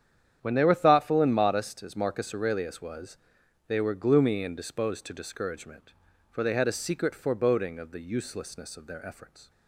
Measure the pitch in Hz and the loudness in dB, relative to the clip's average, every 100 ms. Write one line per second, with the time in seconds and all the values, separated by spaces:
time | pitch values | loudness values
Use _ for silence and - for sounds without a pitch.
0 | _ _ _ _ 117 123 156 175 160 151 | _ _ _ _ -2 4 4 6 8 6
1 | - 156 147 110 104 101 - - 92 104 | 6 2 4 4 4 2 -4 -12 -12 -4
2 | 101 95 - 104 110 101 85 - 85 80 | -4 -4 -8 -4 -2 -2 -4 -8 -12 -12
3 | 92 - _ _ _ _ _ 110 107 98 | -14 -18 _ _ _ _ _ -2 -2 -2
4 | 117 147 131 101 92 85 - - 113 95 | 4 6 6 0 -4 -8 -10 -4 -4 -4
5 | - 90 85 - 98 80 - 73 _ _ | -10 -14 -14 -8 -8 -8 -16 -20 _ _
6 | _ _ _ - 113 117 123 - - 175 | _ _ _ -4 -2 0 0 -2 -6 -4
7 | 160 - 139 110 120 120 92 82 82 87 | -4 -4 -4 0 2 2 -2 -8 -12 -12
8 | 85 120 - 101 82 - 78 - 78 82 | -6 -6 -6 -10 -10 -14 -16 -16 -14 -12
9 | 95 - - _ - _ | -12 -16 -20 _ -20 _